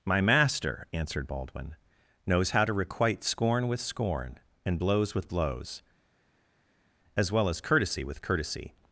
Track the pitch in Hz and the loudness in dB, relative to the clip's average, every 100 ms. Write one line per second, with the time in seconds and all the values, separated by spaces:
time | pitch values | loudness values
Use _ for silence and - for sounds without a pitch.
0 | - 95 98 139 139 - 73 58 - 82 | 2 2 6 4 4 0 -4 -6 -6 -4
1 | 78 - 67 69 65 67 69 73 _ _ | -4 -4 -4 -6 -8 -10 -12 -14 _ _
2 | _ _ - 90 92 110 107 101 90 - | _ _ 2 2 4 2 2 0 -4 0
3 | 117 92 - - 113 120 123 123 - - | 0 2 -4 0 2 2 0 -2 -6 -4
4 | 107 73 64 - _ _ 98 85 90 104 | -2 -2 -6 -12 _ _ -2 0 2 2
5 | 104 107 - 87 76 64 - - _ _ | 2 -2 -2 -2 0 -2 -10 -14 _ _
6 | _ _ _ _ _ _ _ _ _ _ | _ _ _ _ _ _ _ _ _ _
7 | _ - 92 107 98 82 - 156 98 - | _ 0 2 2 2 0 2 2 2 -4
8 | 67 - - 87 73 - - _ _ | -6 -8 -2 -2 -2 -8 -10 _ _